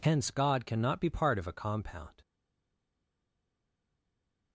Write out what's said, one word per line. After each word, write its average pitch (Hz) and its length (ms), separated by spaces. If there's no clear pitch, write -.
Hence 151 280
God 135 340
cannot 120 340
be 165 120
part 139 280
of 85 80
a 87 60
compound. 98 640